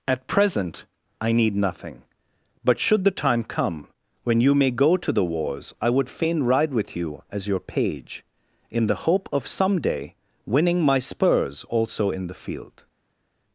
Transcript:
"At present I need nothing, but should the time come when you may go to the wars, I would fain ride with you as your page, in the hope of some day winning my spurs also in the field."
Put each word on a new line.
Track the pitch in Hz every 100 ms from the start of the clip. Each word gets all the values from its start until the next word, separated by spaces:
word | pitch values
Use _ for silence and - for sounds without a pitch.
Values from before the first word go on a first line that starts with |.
| -
"At | 131
present | - - 202 107 90 - - _ _ _
I | 113
need | 117 110
nothing, | 101 101 87 85 62 _ _ _ _ _ _
but | - 120
should | - 214
the | 185 -
time | 147 120
come | 113 - 123 80 - _ _ _
when | 120 117
you | 127
may | 143 135
go | 123 143 180
to | -
the | 110
wars, | 90 82 73 69 76 -
I | 117
would | 127 131
fain | - 165 170
ride | 123 131 156
with | 127 -
you | 87 82 73 _
as | 101 95
your | 95
page, | - - 110 73 62 - _ _ _ _ _
in | 117 107
the | 98
hope | - 190 -
of | 143 -
some | - 190 190
day | 101 76 73 _ _ _ -
winning | 127 175 175
my | 151 135
spurs | - - 190 120 73 71
also | - 117 113 - 101
in | 85 90
the | 90
field." | - 73 - - _ _ _ _ _ _ _